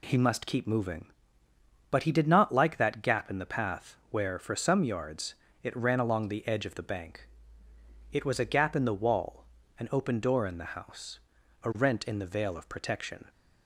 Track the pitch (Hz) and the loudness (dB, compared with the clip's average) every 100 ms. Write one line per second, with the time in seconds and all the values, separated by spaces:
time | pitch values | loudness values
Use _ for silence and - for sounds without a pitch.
0 | - 131 127 110 - 135 - 110 92 82 | 2 4 4 2 -4 -4 0 -2 -2 -8
1 | - _ _ _ _ _ _ _ _ 135 | -12 _ _ _ _ _ _ _ _ 0
2 | 160 160 156 180 208 127 160 - 110 113 | 2 2 6 6 6 4 4 4 2 2
3 | 123 110 - 98 90 - 104 87 - - | 0 0 -2 -6 -4 -4 -2 -4 -10 -20
4 | _ 110 98 90 - 107 - 196 139 92 | _ -2 -2 -4 -6 -2 2 2 2 -2
5 | 76 78 - - _ _ 120 123 120 127 | -6 -10 -12 -12 _ _ -8 0 2 2
6 | 117 110 107 104 - 107 95 - 87 92 | 2 0 0 -4 -2 -2 -4 -8 -6 -8
7 | 82 - - - - - - - - - | -8 -18 -20 -20 -20 -20 -20 -20 -20 -20
8 | - 143 143 127 117 143 156 156 123 98 | -6 -4 -2 -2 2 2 2 2 0 2
9 | 113 104 - - - - _ - 123 139 | 2 2 0 -12 -20 -20 _ -12 -4 -2
10 | 135 117 123 131 98 87 82 90 - - | 0 0 2 2 0 -4 -8 -10 -12 -16
11 | - - _ _ _ _ 117 104 135 113 | -16 -16 _ _ _ _ -6 2 2 2
12 | - 107 90 104 104 82 - - - 107 | -2 -4 -4 -2 -2 -4 -10 -8 -6 -6
13 | - - - _ _ _ | -6 -12 -16 _ _ _